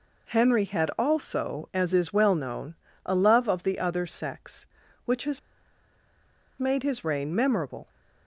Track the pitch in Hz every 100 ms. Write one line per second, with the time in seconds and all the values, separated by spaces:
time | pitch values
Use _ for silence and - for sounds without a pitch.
0 | _ _ - 226 247 233 196 196 160 -
1 | 269 311 - 147 120 135 - 185 180 180
2 | 170 202 214 170 131 120 131 - _ _
3 | - 185 202 233 240 180 - 190 180 170
4 | 180 - 147 - - - - _ _ _
5 | - 254 294 269 _ _ _ _ _ _
6 | _ _ _ _ _ _ 262 269 277 254
7 | 160 143 143 180 269 214 139 123 - _
8 | _ _